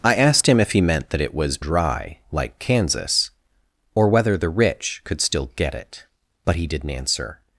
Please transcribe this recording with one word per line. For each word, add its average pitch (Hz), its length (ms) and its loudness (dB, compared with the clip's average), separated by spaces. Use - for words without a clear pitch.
I 113 120 4
asked 143 340 4
him 123 100 6
if 104 120 2
he 101 100 4
meant 80 300 0
that 76 100 -2
it 73 100 -2
was 73 300 -4
"dry" 82 560 -4
like 69 280 -6
Kansas, - 680 0
or 107 140 4
whether 110 260 4
the 82 140 0
rich - 560 0
could - 160 -6
still 67 340 -2
get 76 200 -2
it? - 300 -16
But 85 100 2
he 82 100 -2
didn't 73 260 -6
answer. 65 500 -8